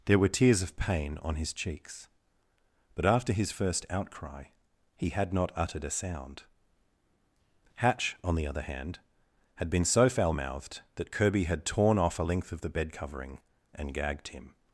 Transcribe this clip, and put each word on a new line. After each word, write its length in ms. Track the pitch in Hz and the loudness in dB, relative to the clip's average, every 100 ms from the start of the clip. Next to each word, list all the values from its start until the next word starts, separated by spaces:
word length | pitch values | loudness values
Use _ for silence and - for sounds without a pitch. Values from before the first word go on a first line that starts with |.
There 140 | - 101 | 6 6
were 100 | 98 | 6
tears 340 | - 127 104 | 6 6 6
of 120 | 92 | 2
pain 440 | - - 85 73 78 | -4 -2 0 -2 -4
on 140 | 80 | -4
his 180 | 78 80 | -2 -4
cheeks, 540 | - 92 73 - - - _ _ _ _ _ _ _ _ | -6 -6 -8 -12 -18 -18 _ _ _ _ _ _ _ _
but 100 | - | 2
after 280 | 110 120 123 | 4 4 2
his 180 | 104 98 | 0 -2
first 340 | - 98 87 - | 0 -2 -2 -2
outcry 560 | 92 95 - 76 69 67 _ _ _ _ _ | -4 -4 -10 -12 -12 -16 _ _ _ _ _
he 120 | 87 | -4
had 220 | 101 98 | -2 0
not 200 | 92 90 | 0 0
uttered 280 | - 85 - | -2 -4 -4
a 80 | 73 | -6
sound. 520 | - 92 80 65 71 - _ _ _ _ _ _ _ _ _ _ _ _ | -6 -4 -8 -10 -16 -20 _ _ _ _ _ _ _ _ _ _ _ _
Hatch, 400 | - 120 - - - | 0 0 2 -4 -4
on 120 | 90 | 0
the 120 | 82 73 | 0 0
other 160 | 73 | -6
hand, 360 | 73 67 73 - _ _ _ _ _ | -6 -8 -8 -10 _ _ _ _ _
had 140 | - 85 | -8 0
been 160 | 87 | 2
so 240 | 85 113 123 | 4 6 6
foul 240 | - 87 | 4 0
mouthed 480 | 76 67 67 - - _ | 0 -4 -8 -12 -18 _
that 160 | - - | -10 -8
Kirby 320 | - 104 98 | 2 2 4
had 220 | 85 80 | 0 -2
torn 340 | - - 104 107 | -2 2 4 4
off 180 | 85 - | 2 0
a 60 | |
length 300 | 82 90 - | -2 -2 -4
of 80 | 78 | -8
the 80 | 82 | -6
bed 240 | 82 78 | -4 -4
covering 460 | - 69 71 65 67 _ _ _ | -6 -10 -10 -12 -16 _ _ _
and 200 | - 73 | -8 -6
gagged 340 | 71 73 71 - | -4 -4 -4 -10
him. 260 | 67 65 _ _ | -16 -18 _ _